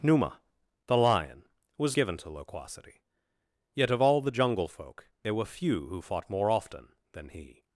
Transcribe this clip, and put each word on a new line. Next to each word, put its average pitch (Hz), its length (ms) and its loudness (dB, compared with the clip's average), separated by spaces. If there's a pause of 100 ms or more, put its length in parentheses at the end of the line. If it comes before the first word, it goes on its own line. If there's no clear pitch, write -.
Numa, 147 360 4 (480)
the 123 100 4
lion, 92 460 2 (340)
was 143 180 -2
given 107 240 0
to - 140 -14
loquacity, - 720 -14 (720)
yet 127 160 0
of 120 100 0
all 139 220 4
the 139 80 0
jungle 117 380 0
folk - 420 -18 (120)
there 107 120 -2
were 110 100 -2
few 98 440 -4
who 90 120 -8
fought 87 300 -8
more 101 200 0
often 82 380 -4 (240)
than 76 160 -16
he. 71 340 -18 (120)